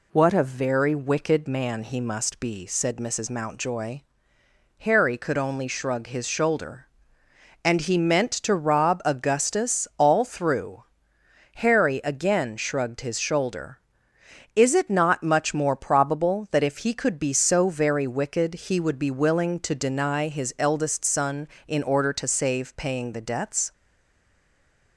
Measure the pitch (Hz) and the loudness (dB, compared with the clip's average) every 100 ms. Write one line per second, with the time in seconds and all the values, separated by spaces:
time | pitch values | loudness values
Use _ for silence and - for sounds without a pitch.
0 | _ 156 165 190 131 127 131 131 143 151 | _ 4 6 4 0 -2 0 2 2 0
1 | 135 143 - 156 151 131 123 110 107 127 | 0 -2 2 0 0 -4 -4 -6 -6 -6
2 | 117 110 - - 123 101 90 - 127 120 | -4 -4 -6 -6 -8 -6 -6 -4 -4 -4
3 | 117 113 113 123 110 107 131 117 110 139 | -6 -6 -6 -6 -8 -8 -6 -6 -6 -10
4 | _ _ _ _ _ _ _ _ 214 220 | _ _ _ _ _ _ _ _ 2 4
5 | 151 120 - 143 135 135 127 - 135 120 | 4 -2 -2 -2 -2 -4 -6 -4 -4 -4
6 | 117 127 120 - 160 151 76 120 _ _ | -4 -6 -6 0 0 0 -6 -14 _ _
7 | _ _ _ _ - _ 165 170 156 180 | _ _ _ _ -20 _ 0 2 2 2
8 | 165 170 240 - - 190 151 151 160 180 | 4 2 2 -2 -2 0 2 4 2 2
9 | 151 131 139 139 - 208 247 - - - | 0 0 -2 -2 -2 -2 -2 -4 -6 2
10 | 147 175 247 - 170 123 92 92 _ _ | 4 4 0 -2 0 0 -4 -14 _ _
11 | _ _ _ _ _ - 233 226 160 135 | _ _ _ _ _ -2 2 4 4 2
12 | 147 139 175 202 127 110 - 143 123 117 | -4 -2 0 0 0 -6 -4 -2 -4 -4
13 | 131 110 - 151 127 85 67 131 _ _ | -8 -6 -2 0 0 -6 -12 -16 _ _
14 | _ _ - - - - 247 349 370 190 | _ _ -20 -20 -2 4 6 6 2 4
15 | 170 - 160 156 - 151 143 135 - 139 | 4 2 2 2 2 0 0 0 2 4
16 | 139 151 170 202 214 147 143 - 226 226 | 4 2 0 -2 0 2 2 -2 -4 0
17 | 262 151 147 135 - 175 185 151 151 147 | -2 0 -2 0 2 4 2 2 2 2
18 | 135 127 143 175 165 175 - 185 160 135 | 0 -2 -2 0 -2 -4 -2 0 0 0
19 | 143 131 151 165 170 175 - 143 135 135 | -2 2 2 4 0 -2 -4 -4 -2 -2
20 | 143 147 156 147 127 - 147 151 151 - | -2 -2 -4 -4 -6 -2 0 0 -2 -2
21 | - - 143 143 151 - - 151 135 139 | -2 -2 -2 -4 -10 -16 -4 -4 0 0
22 | 139 139 127 - 139 127 127 - 139 131 | 0 -2 -4 -2 0 -2 -6 -8 -6 -4
23 | 123 113 110 120 190 - - _ _ _ | -6 -8 -6 -6 -4 -6 -6 _ _ _
24 | _ _ _ _ _ _ _ _ _ | _ _ _ _ _ _ _ _ _